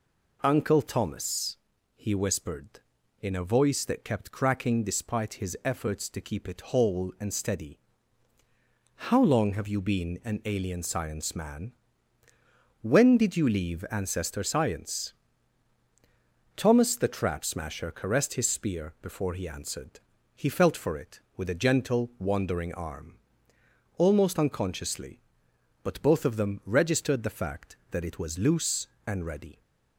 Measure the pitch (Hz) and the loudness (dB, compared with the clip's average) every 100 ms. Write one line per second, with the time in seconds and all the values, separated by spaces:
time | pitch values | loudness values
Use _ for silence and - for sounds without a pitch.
0 | _ _ _ _ 135 147 - 156 - 127 | _ _ _ _ 4 4 6 2 4 0
1 | 95 65 - - - - _ _ _ _ | 0 -4 -6 -4 -6 -8 _ _ _ _
2 | - 98 98 - - 73 71 - _ _ | -2 0 0 0 -4 -8 -12 -20 _ _
3 | _ _ 98 92 90 120 143 135 - - | _ _ -4 -4 2 4 4 0 -4 -6
4 | - 113 - - 131 127 127 117 101 - | -4 -6 -8 -2 0 0 0 0 0 -4
5 | - 117 110 - 95 - 131 123 - 98 | -4 -4 -4 -6 -8 -4 -6 -4 -4 -4
6 | - 98 - 101 - 90 - 127 113 90 | -6 -10 -6 -6 -6 -12 -2 2 4 2
7 | 92 - 104 - - 92 76 71 _ _ | -4 -6 -6 -4 -4 -6 -8 -16 _ _
8 | _ _ _ _ _ _ _ _ _ _ | _ _ _ _ _ _ _ _ _ _
9 | - 254 226 120 104 98 104 101 95 98 | 2 4 6 6 4 0 -2 -2 0 -2
10 | 85 87 113 104 107 98 92 87 87 90 | -2 -6 -6 -6 -4 -4 -4 -4 -4 -4
11 | 78 78 - 87 76 73 110 _ _ _ | -4 -6 -8 -8 -10 -10 -12 _ _ _
12 | _ _ _ _ _ _ _ _ 110 165 | _ _ _ _ _ _ _ _ 4 8
13 | 247 247 214 170 139 101 87 82 90 107 | 8 8 4 4 2 2 0 -4 -4 -4
14 | 95 - 85 104 95 151 147 78 - - | -2 -2 -4 -4 -2 0 0 -2 -6 -8
15 | - _ _ _ _ _ _ _ _ _ | -8 _ _ _ _ _ _ _ _ _
16 | _ _ _ _ _ - 196 240 240 - | _ _ _ _ _ 2 6 6 6 2
17 | 123 - 104 76 - - 78 - 85 - | -2 0 -2 -2 -6 -6 -8 -6 -8 -6
18 | 95 123 - - - - 110 87 78 - | -2 0 0 -2 -2 -2 -4 -6 -8 -12
19 | 90 - 92 90 87 73 73 - - - | -14 -4 -4 -4 -8 -10 -10 -12 -12 -20
20 | _ _ _ _ 143 - 175 - 98 76 | _ _ _ _ -4 4 4 4 -6 -6
21 | - - _ - 87 90 127 131 - 120 | -10 -20 _ -8 -6 0 4 2 2 -2
22 | 120 _ 92 101 92 87 85 87 80 71 | -2 _ 0 0 0 -2 -4 -6 -8 -10
23 | 80 - _ _ _ _ _ _ _ - | -16 -20 _ _ _ _ _ _ _ 2
24 | 180 208 190 - 147 - 98 - - - | 4 4 4 2 0 0 -4 -4 -8 -8
25 | 67 - _ _ _ _ _ _ 98 - | -10 -14 _ _ _ _ _ _ -8 0
26 | 135 160 135 110 101 101 - 123 165 156 | 4 4 2 0 -2 -2 0 2 2 0
27 | - 135 110 - 85 71 - - _ 90 | 0 -2 -2 -4 -6 -6 -16 -20 _ -6
28 | 85 - 80 82 120 165 - - - _ | -4 -6 -8 0 2 2 -2 -4 -8 _
29 | - 98 82 73 78 - _ _ _ | -6 -4 -4 -8 -12 -20 _ _ _